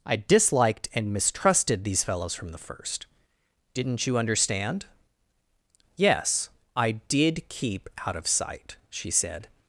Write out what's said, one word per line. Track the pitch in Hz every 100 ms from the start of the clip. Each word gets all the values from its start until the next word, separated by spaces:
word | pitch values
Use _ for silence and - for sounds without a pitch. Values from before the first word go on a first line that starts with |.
I | -
disliked | 113 - 214 - 135 117 110 -
and | - 104
mistrusted | 101 - - 196 180 - 104
these | 101 95
fellows | - 92 90
from | - 87
the | 78
first. | - - - - - _ _ _ _ _ _
Didn't | 127 127 120 131
you | 120
understand?" | 113 107 - 98 104 190 - _ _ _ _ _ _ _ _ _ _ -
"Yes; | 196 95 - - - _ _ -
I | 117
did | 110 _ 143 160 165 -
keep | - 123 95 - - -
out | 82
of | -
sight," | - - - - - _
she | - 90
said. | - 87 80 - _